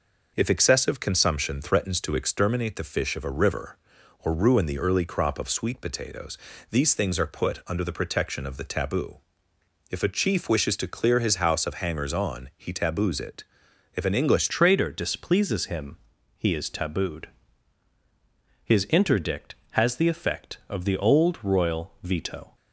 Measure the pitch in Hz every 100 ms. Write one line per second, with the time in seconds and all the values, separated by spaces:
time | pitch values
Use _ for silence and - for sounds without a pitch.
0 | _ _ _ - 101 90 - 131 - -
1 | - 90 85 76 - 69 69 87 - 90
2 | - 69 - - 101 123 113 - - 76
3 | 69 - 71 69 98 57 - - _ _
4 | - _ - 80 110 123 78 71 90 92
5 | 85 - 78 - - - 110 - - -
6 | - - - - - - - 117 147 -
7 | 101 85 80 - 90 - - 87 82 80
8 | 87 92 85 - 69 67 69 - 69 92
9 | 52 - _ _ _ _ _ _ _ -
10 | 104 - - - - 110 - - 90 -
11 | 120 123 117 87 85 82 - - 87 78
12 | 71 85 95 60 64 _ - 90 82 85
13 | 104 73 50 - - _ _ _ _ -
14 | 95 107 151 95 - - 175 185 82 80
15 | 85 - - 196 190 101 - 82 71 -
16 | _ _ _ _ 107 80 - - 78 87
17 | 95 76 - _ _ _ _ _ _ _
18 | _ _ _ _ _ _ - 107 - 175
19 | 196 110 80 73 _ - _ - 120 -
20 | 165 160 - 76 - - _ 98 92 95
21 | 104 147 170 170 101 95 85 82 82 _
22 | 90 90 - 78 - _ _